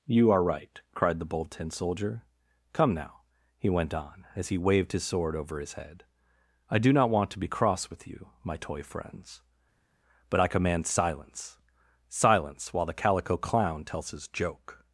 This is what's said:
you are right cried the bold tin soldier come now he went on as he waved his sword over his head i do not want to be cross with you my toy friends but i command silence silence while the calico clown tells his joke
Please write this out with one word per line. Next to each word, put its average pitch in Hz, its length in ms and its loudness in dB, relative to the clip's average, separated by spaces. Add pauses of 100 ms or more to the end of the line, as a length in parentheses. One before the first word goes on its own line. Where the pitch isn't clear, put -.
you 117 260 6
are 92 120 4
right 76 380 -4 (140)
cried 85 240 2
the 82 80 -6
bold 80 240 -6
tin 82 180 -8
soldier 98 560 -6 (480)
come 135 220 2
now - 260 -10 (380)
he 104 100 2
went 85 240 2
on 78 320 -10 (100)
as 95 120 -6
he 98 100 -2
waved 95 360 4
his 92 100 -2
sword 82 320 -2
over 78 240 -6
his 71 140 -12
head 76 320 -14 (640)
i 110 100 0
do 127 120 4
not 135 200 6
want 104 200 2
to - 80 -10
be 92 80 -2
cross - 440 0
with - 160 -16
you - 240 -16 (120)
my 78 140 -6
toy 73 240 -8
friends - 600 -14 (840)
but 92 120 4
i 92 80 4
command 87 380 2
silence - 720 -4 (520)
silence 85 640 2
while 87 120 0
the 80 80 -6
calico 92 440 0
clown 82 480 -2
tells - 260 -8
his - 160 -14
joke - 560 -8 (100)